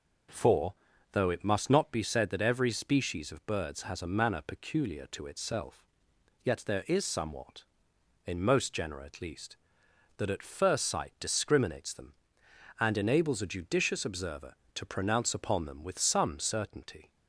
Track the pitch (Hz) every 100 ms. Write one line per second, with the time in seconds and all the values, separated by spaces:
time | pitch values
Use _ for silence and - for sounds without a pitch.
0 | _ _ - - 127 87 85 - _ _
1 | _ 104 92 85 98 104 - 143 - 117
2 | 101 117 104 95 110 123 127 107 - 139
3 | - 87 76 78 - 104 78 71 - 90
4 | 87 101 117 85 - - - 156 120 71
5 | 65 - 71 - - 113 67 - _ _
6 | _ _ _ _ - 117 - 101 - 185
7 | - - 80 69 - - - _ _ _
8 | _ _ - 87 101 135 - - 80 71
9 | 71 - 85 69 - - _ _ _ _
10 | _ - 101 95 - - 190 143 - 82
11 | 73 _ - - - 147 101 69 - -
12 | 64 _ _ _ _ - - - 113 104
13 | 101 151 160 - 98 95 82 180 - 190
14 | 120 87 90 73 67 - _ - - -
15 | 98 113 - - - 98 76 69 85 -
16 | - 202 151 73 - 110 107 - - -
17 | - _